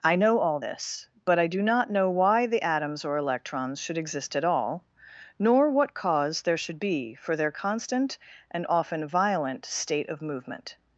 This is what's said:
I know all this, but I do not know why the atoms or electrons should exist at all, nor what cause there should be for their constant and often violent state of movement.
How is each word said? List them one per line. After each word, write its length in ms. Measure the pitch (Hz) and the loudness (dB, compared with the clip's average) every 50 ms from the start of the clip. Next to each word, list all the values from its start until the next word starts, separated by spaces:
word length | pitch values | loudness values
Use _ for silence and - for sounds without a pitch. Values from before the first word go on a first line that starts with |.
| - | 4
I 120 | 160 175 | 4 4
know 240 | 180 202 220 233 220 | 6 4 4 4 4
all 200 | - 165 151 | 2 2 0
this, 520 | 143 - 107 - - - - - - - _ _ _ _ | -2 -4 -6 -8 -8 -10 -10 -10 -12 -14 _ _ _ _
but 140 | 185 175 170 | 2 4 4
I 80 | 170 | 4
do 140 | 165 175 190 | 2 0 0
not 300 | 202 220 233 247 240 233 | 0 2 2 2 0 0
know 180 | 208 196 190 185 | 2 2 2 2
why 380 | 180 180 185 196 220 233 247 | 2 4 4 4 4 4 2
the 140 | 226 233 226 - | 2 0 0 0
atoms 400 | 170 160 151 151 147 151 143 - | 0 0 0 0 -2 -4 -4 -4
or 140 | 147 143 | -2 -2
electrons 640 | 147 143 139 127 123 _ - - 131 131 127 139 - | -2 0 -2 -2 -4 _ -6 -6 -4 -4 -4 -6 -8
should 160 | - - 165 | -8 -6 -6
exist 380 | 165 160 151 151 143 - - - | -6 -6 -4 -6 -8 -8 -4 -4
at 80 | 143 151 | -2 0
all, 400 | 175 170 135 110 110 151 180 _ _ _ _ - - - - - - _ | 2 0 0 0 -2 -6 -8 _ _ _ _ -20 -20 -20 -20 -20 -20 _
nor 320 | _ 196 226 240 262 294 302 | _ 2 4 6 6 4 4
what 240 | 269 277 285 - _ | 4 2 0 0 _
cause 500 | - - 185 160 147 143 151 160 - - | -4 0 2 2 2 2 0 -2 -2 0
there 140 | 175 165 | 0 0
should 220 | 160 - - 170 151 | 0 -2 -8 -6 -4
be 360 | 208 202 175 143 123 110 117 | -2 -2 -2 -2 -4 -6 -12
for 200 | - - - 160 | -10 -4 -4 0
their 160 | 156 151 151 | 0 0 -2
constant 640 | 147 - - 196 214 233 - - 254 254 277 262 - - - - - - _ _ | -2 -2 -4 -2 -2 -2 -4 -2 0 0 0 -2 -4 -10 -16 -20 -20 -20 _ _
and 160 | - 170 175 - | -6 -6 -2 2
often 360 | 170 170 160 - 170 156 156 | 2 0 2 0 -4 -6 -4
violent 600 | 147 160 180 196 208 196 165 143 131 131 - - | 0 2 2 2 2 2 0 0 -2 -4 -6 -10
state 420 | - - - - - 156 147 - - | -8 -6 -6 -2 -2 -2 -2 -2 -4
of 120 | 156 147 | -8 -8
movement. 560 | 156 151 143 127 - - - - _ - - _ _ _ _ | -6 -6 -6 -6 -8 -10 -14 -12 _ -18 -20 _ _ _ _